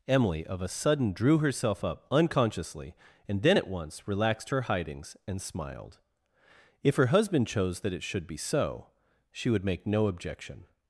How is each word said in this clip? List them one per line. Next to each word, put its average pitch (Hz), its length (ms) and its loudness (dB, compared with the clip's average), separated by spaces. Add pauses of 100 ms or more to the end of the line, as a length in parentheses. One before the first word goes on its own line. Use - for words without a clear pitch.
Emily 107 380 2
of 92 160 -6
a 92 60 -4
sudden 135 460 0
drew 135 240 4
herself 131 460 0
up, 85 280 -4
unconsciously, 110 840 0 (320)
and 101 140 -2
then 170 160 6
at - 140 4
once 85 400 -8
relaxed 107 440 -2
her 135 120 0
hidings 80 540 -4 (100)
and 92 140 -6
smiled. 67 600 -10 (840)
If 139 120 4
her 131 120 4
husband 175 400 4
chose 92 320 0
that 95 140 -4
it 80 100 -8
should 85 240 -4
be 78 100 -10
so, 85 520 -2 (420)
she - 180 -4
would 101 140 2
make 95 220 -2
no 107 220 2
objection. 78 580 -8 (240)